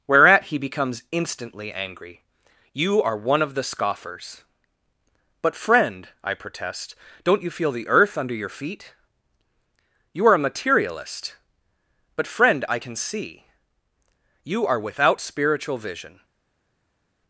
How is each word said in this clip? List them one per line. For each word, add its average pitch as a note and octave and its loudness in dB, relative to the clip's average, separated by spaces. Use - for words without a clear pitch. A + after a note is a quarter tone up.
Whereat D3+ 8
he D#3 -6
becomes C3 -4
instantly A#2 -8
angry. F2+ -10
"You G3 2
are A2+ 0
one B2+ 2
of C#3+ -2
the C3+ -2
scoffers!" - -6
"But, D#3+ -2
friend," B2+ 0
I G2 -4
protest, - -10
"don't G3 2
you E3+ -6
feel D#3 -2
the A#2+ -6
earth F3+ 4
under B2+ -4
your G#2 -6
feet?" F#3 -12
"You F#3 -2
are G#3+ 10
a D3 4
materialist!" B2+ -2
"But, - -4
friend, G#3+ 2
I A#2 -2
can A#2 -10
see" A#2+ -10
"You G#3+ -2
are B2 0
without B2 0
spiritual D3 -4
vision!" F2+ -12